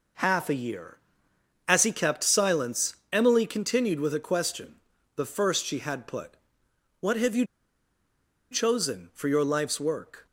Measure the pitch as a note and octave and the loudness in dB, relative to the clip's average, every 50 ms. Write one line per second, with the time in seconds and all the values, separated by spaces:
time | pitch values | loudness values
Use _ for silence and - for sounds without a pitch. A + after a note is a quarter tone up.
0 | _ _ _ - - F#3+ F#3+ F3+ - - D3 C3 A#2+ A#2 G#2+ F2+ E2 F2 - _ | _ _ _ -2 0 0 2 0 0 -2 -2 -2 -2 -6 -6 -8 -10 -16 -18 _
1 | _ _ _ _ _ _ _ _ _ _ _ _ _ - F3+ F3+ - A3+ - - | _ _ _ _ _ _ _ _ _ _ _ _ _ 2 4 4 4 0 0 0
2 | F3+ D#3 D3+ - - - - G#3+ G3+ F#3+ F3 D3+ B2+ A#2+ A#2+ - - - - _ | 0 0 0 0 0 2 2 4 4 2 2 0 0 -2 -2 -4 -4 -4 -6 _
3 | _ _ - G#3 A#3 B3 A#3+ A#3 A3+ - - G#3+ G3+ - - B3+ B3 G#3+ E3+ C#3+ | _ _ 0 4 6 6 6 6 4 2 -2 -4 -4 0 0 2 2 2 0 0
4 | D3 D3+ C#3+ D3+ D3+ - F3+ F3 E3 - - - - D#2 - _ _ _ _ _ | 0 -2 -2 -2 -2 0 0 0 0 -2 -6 -8 -14 -14 -20 _ _ _ _ _
5 | _ _ _ - C#3+ - - - G3+ F#3+ D#3+ - - - D3+ C3 - D3+ C#3 C3 | _ _ _ -6 -6 -6 -2 0 0 2 2 0 -2 -4 -6 -4 -4 -6 -6 -6
6 | A2 - - A2 D#2 - _ _ _ _ _ _ _ _ _ _ _ _ _ _ | -8 -10 -10 -10 -10 -12 _ _ _ _ _ _ _ _ _ _ _ _ _ _
7 | - F#3+ A#3 A3 A#3 B3 G#3 A#3+ B3 - _ _ _ _ _ _ _ _ _ _ | -2 -2 0 0 0 0 2 0 0 -2 _ _ _ _ _ _ _ _ _ _
8 | _ _ _ _ _ _ _ _ _ _ B3 - A3+ A3+ A#3+ A#3+ F3+ C#3+ A2 F#2 | _ _ _ _ _ _ _ _ _ _ -4 0 2 2 2 2 0 -2 -4 -8
9 | F2 E2+ _ - - C#3+ C#3+ D3 D3 C#3 D3 D3+ D3+ C#3+ - - C#3+ D#3 D#3 B2 | -10 -18 _ -4 -2 2 2 2 2 2 2 0 0 -2 -4 -2 -2 -2 -4 -4
10 | - - - - - _ | -8 -14 -20 -20 -20 _